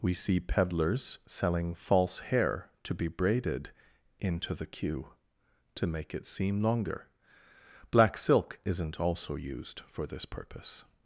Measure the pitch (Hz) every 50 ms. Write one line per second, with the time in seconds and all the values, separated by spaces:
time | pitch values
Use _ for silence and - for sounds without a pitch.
0 | - 90 90 - - - 92 90 - - - 107 92 90 87 82 80 82 107 139
1 | - - - - _ - - - - 87 87 85 85 85 85 - - - 101 92
2 | 92 87 - - - - 127 123 101 69 53 - - - _ _ _ - 87 -
3 | 82 82 - - 92 98 113 123 120 87 67 65 - - - _ - _ _ _
4 | _ _ _ - - 95 85 85 - - 82 - - - - - - 82 78 65
5 | - - - _ _ _ _ _ _ _ _ _ _ _ _ - - 85 80 80
6 | 76 _ - - - - - - 95 98 101 101 107 113 117 120 101 - - -
7 | - _ _ _ _ _ - - - - - - - - - - - - - 117
8 | 113 110 - - - - 147 113 92 - - - - 101 87 85 85 78 78 -
9 | 85 87 85 - - - 73 73 71 69 65 62 - - - - - - - -
10 | 78 71 78 - - - - - - _ - - - - - - - - _ _
11 | _